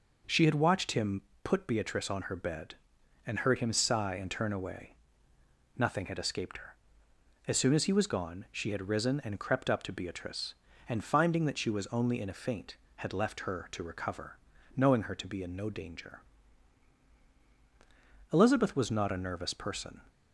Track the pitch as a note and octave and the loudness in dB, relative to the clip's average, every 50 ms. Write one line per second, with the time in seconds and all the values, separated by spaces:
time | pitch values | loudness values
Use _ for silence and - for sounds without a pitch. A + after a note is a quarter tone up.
0 | _ _ _ _ _ - - - E3 D#3 D3+ D3 D3+ E3 F#3 F#3 - - - B2 | _ _ _ _ _ -2 4 6 6 6 6 4 4 4 4 2 0 -2 0 0
1 | G#2+ G2+ G2 F#2+ - _ - - _ - - F#3 - - A#2 G#2+ F#2+ - - G2+ | 0 0 -2 -4 -6 _ -20 -14 _ -2 -2 -2 0 -2 0 0 0 -2 -2 -4
2 | - - G2+ F#2+ - - G2 F2 - F2 D#2+ D#2 D#2+ - - _ _ _ _ _ | -2 -2 -4 -6 -4 -6 -8 -4 -4 -6 -6 -6 -10 -14 -18 _ _ _ _ _
3 | _ _ _ _ _ - A2 - - C3 B2 - B2 A#2 G#2 - - - B2 A2 | _ _ _ _ _ -6 -4 0 2 2 2 2 0 0 2 0 2 2 2 0
4 | G#2 G2 F#2 F#2+ F#2+ F2+ - - A2+ G#2+ G#2 F#2+ F#2+ F2+ F#2 F#2+ G2+ - - _ | 0 -2 -4 -4 -6 -6 -4 -4 -2 -2 -2 -4 -4 -6 -8 -10 -14 -18 -20 _
5 | _ _ _ _ _ _ _ _ _ _ _ _ _ _ _ - A#2+ A2+ - G#2 | _ _ _ _ _ _ _ _ _ _ _ _ _ _ _ 0 0 0 0 -4
6 | F#2 - F#2+ F2+ F2 - - - F#2 - - - - - - _ _ _ - - | -6 -4 -6 -4 -4 -4 -2 -4 -6 -6 -8 -14 -14 -16 -20 _ _ _ -20 -20
7 | _ _ _ _ _ _ _ _ _ - B2 - - C3 D3 D#3 - - F#3+ G#3 | _ _ _ _ _ _ _ _ _ -2 0 4 6 6 6 6 4 4 4 4
8 | F#3+ - - G2 F2 E2 E2+ F#2+ G#2+ - - - - A2+ G2+ F#2+ F#2+ F#2+ G#2+ G#2+ | 4 2 0 -2 -2 -4 -8 -12 -14 -10 -10 -6 -4 -2 -2 -4 -2 0 0 2
9 | G#2+ B2+ C3+ D3 - A2 G2+ - - - C3 C3 - - A2 - - - F#2 - | 2 2 0 0 -2 -4 -6 -6 0 0 0 2 4 0 0 0 0 -8 -8 -6
10 | F2+ E2+ - - - - - - - - - _ _ - - - - - B2 G#2+ | -6 -6 -8 -8 -10 -8 -8 -8 -10 -10 -12 _ _ -20 -20 -20 -8 -6 -4 -4
11 | - - - D3 E3 E3+ D#3+ E3+ D#3+ C#3+ - - - A#2+ G#2+ G2+ G2 - - A#2+ | 0 2 4 4 6 6 4 2 2 2 0 0 -2 0 0 0 -2 0 0 2
12 | A#2+ A#2+ A#2+ A#2+ G#2+ G2 - - - - A#2+ F2+ - - - _ - _ _ - | 2 2 0 0 -4 -6 -8 -6 -4 -4 -4 -4 -8 -14 -18 _ -20 _ _ -8
13 | - G#2+ - F#2 G#2+ - - - - - F#2+ F2 - - - - F2 E2 - - | -8 -4 -2 0 -2 -2 -2 -6 -6 -4 -4 -4 -6 -10 -8 -8 -8 -8 -8 -4
14 | - - - - - - - _ _ - _ - - - - C3 C3 C#3 C3 A2+ | -4 -4 -4 -4 -12 -14 -16 _ _ -20 _ -20 -20 -8 0 4 6 6 6 6
15 | G2 - F#2+ - - F#2+ G#2 F#2+ F#2 F2+ F2 F#2 G#2 A2 G#2 F#2 F2+ E2+ E2 - | 2 -4 -6 -8 -6 -8 -6 -6 -6 -6 -6 -4 -6 -4 -6 -6 -10 -10 -12 -14
16 | - - - - - - _ - _ - - _ _ _ _ _ _ _ _ _ | -14 -16 -18 -18 -20 -20 _ -20 _ -20 -20 _ _ _ _ _ _ _ _ _
17 | _ _ - _ - _ _ _ _ _ _ _ - _ _ _ - _ - - | _ _ -20 _ -20 _ _ _ _ _ _ _ -20 _ _ _ -20 _ -20 -20
18 | _ - - - - _ - D#3+ G#3 A#3+ C#4+ A#3 A3+ F#3+ - C#3+ A#2 - A2+ G#2+ | _ -20 -20 -20 -6 _ 8 8 8 8 8 6 4 2 2 0 2 2 2 2
19 | G2+ G2 G2 F#2 F#2 F#2 F2+ F2 F2+ - - - - G2+ F#2+ - - - - - | 2 0 0 -2 -2 -4 -4 -4 -4 -6 -6 -4 -6 -6 -6 -6 -10 -12 -14 -18
20 | - - _ _ _ _ | -20 -20 _ _ _ _